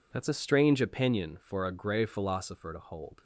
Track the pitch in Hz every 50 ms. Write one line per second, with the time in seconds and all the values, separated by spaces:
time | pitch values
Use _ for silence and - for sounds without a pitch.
0 | _ _ - 127 - - 147 - - - 147 139 147 151 143 127 123 104 - -
1 | 131 127 120 101 87 80 76 - _ _ 98 95 92 92 92 87 - 104 104 110
2 | 113 104 - 104 98 98 92 95 - - 87 _ - 82 80 78 - - 85 82
3 | 78 - - - _